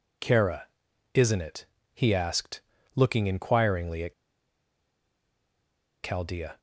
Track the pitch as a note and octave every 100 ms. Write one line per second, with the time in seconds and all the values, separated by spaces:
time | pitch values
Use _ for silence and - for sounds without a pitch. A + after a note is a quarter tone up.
0 | _ _ - A#2+ G2 D2+ - _ _ _
1 | _ C3+ A#2 G#2 D#2 - - _ _ -
2 | A#2+ F#2+ F2 - - - _ _ _ -
3 | B2+ A#2 G2+ F#2 - A#2+ A2 F2+ E2+ E2
4 | E2+ _ _ _ _ _ _ _ _ _
5 | _ _ _ _ _ _ _ _ _ _
6 | - F2+ F2 F2+ D#2 -